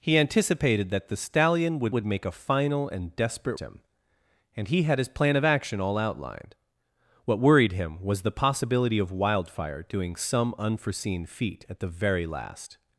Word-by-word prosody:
He 160 -1 +4
anticipated 150 - +3
that 100 -1 -3
the - - -3
stallion 165 +8 +2
would 120 -2 -2
would 120 -3 -2
make 100 -2 -3
a 95 - -4
final 140 +5 0
and 90 -3 -9
desperate 115 0 -3
him; - - -13 0.7
and 105 0 -7
he 175 +3 +3
had 150 -3 +2
his 130 -2 -1
plan 145 -1 +2
of 140 - +3
action 145 -9 +2
all 100 +2 -1
outlined. 85 - -5 0.7
What - - 0
worried 135 -7 +7
him 90 -2 -6
was 100 0 -2
the - - -1
possibility 125 -4 +1
of 95 -3 -1
Wildfire 100 -2 -2
doing 90 -3 -5
some 120 +3 0
unforeseen 105 -4 -4
feat - - -6
at - - -13
the 95 - -4
very 90 0 -1
last. 80 -5 -10
110 Hz, 175 wpm, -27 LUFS, 95-140 Hz, 0.7 s, worried